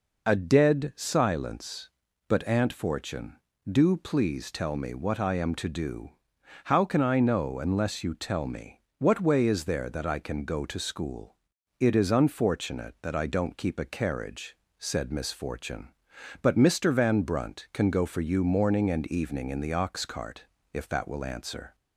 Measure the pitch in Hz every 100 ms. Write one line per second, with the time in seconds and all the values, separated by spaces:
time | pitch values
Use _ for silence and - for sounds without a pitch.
0 | _ _ 110 104 85 139 147 147 143 -
1 | - 165 117 80 62 57 - - - _
2 | _ _ _ 107 - 117 123 - 92 71
3 | - 65 57 - _ _ - 98 170 180
4 | - 151 95 69 - - 80 73 65 64
5 | 90 107 98 92 82 82 92 76 76 57
6 | 58 _ _ _ - - - 147 190 160
7 | 127 131 120 113 69 64 80 98 107 -
8 | 90 - - 92 69 57 55 _ _ _
9 | 147 214 170 139 117 101 80 76 62 76
10 | 78 76 - 76 71 78 71 - - -
11 | 76 58 53 _ _ _ _ _ 123 110
12 | 92 117 147 - 113 82 - 64 57 _
13 | 82 78 78 90 90 - 95 - 80 -
14 | 101 64 52 53 - _ _ _ - 85
15 | 65 73 64 - 69 60 - 57 - _
16 | _ - - - 127 104 151 - 185 127
17 | 117 110 - 78 57 - - - 101 92
18 | 87 - 80 95 90 92 104 104 101 82
19 | 73 87 78 69 65 69 76 82 95 -
20 | - - 57 - - _ _ 73 - 71
21 | - 71 65 60 - - - _ _